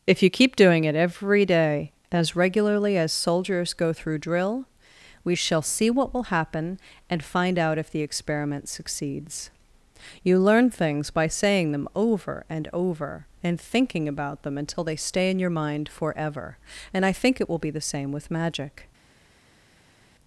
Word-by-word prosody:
"If 190 +1 +5
you 185 - +8
keep 255 +6 +5
doing 175 -6 +7
it 155 -1 +1
every 200 +5 +3
day 155 -5 +2 0.2
as 170 -2 +1
regularly 205 +2 +3
as 160 -2 +1
soldiers 175 0 0
go 165 -2 0
through 155 0 -5
drill 180 - -2 0.6
we 175 0 +1
shall 165 -1 +2
see 220 - +2
what 265 +1 +1
will 245 -6 -4
happen 165 +2 -2 0.3
and 175 -4 -3
find 180 +3 0
out 160 -1 +1
if 160 - -5
the 155 - -3
experiment 145 -1 -4
succeeds. 150 +1 -7 0.7
You 185 0 +5
learn 220 +6 +6
things 150 -7 -2
by 160 -1 +2
saying 195 -2 +2
them 145 -1 -4
over 210 -3 -1
and 160 -2 -6
over 170 -5 -4 0.2
and 175 -2 -2
thinking 230 -10 0
about 145 -1 -6
them 145 -2 -6
until 150 +4 -5
they 160 -2 -4
stay 185 +4 0
in 190 - 0
your 180 -1 0
mind 150 -2 -3
forever 155 -1 -6 0.3
and 190 0 +1
I 190 - +4
think 255 +7 +2
it 215 - -1
will 165 -1 -3
be 155 -1 -4
the 155 +1 -7
same 140 -1 -4
with 145 +3 -9
Magic. 165 -4 -5
170 Hz, 170 wpm, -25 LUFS, 155-190 Hz, 0.7 s, you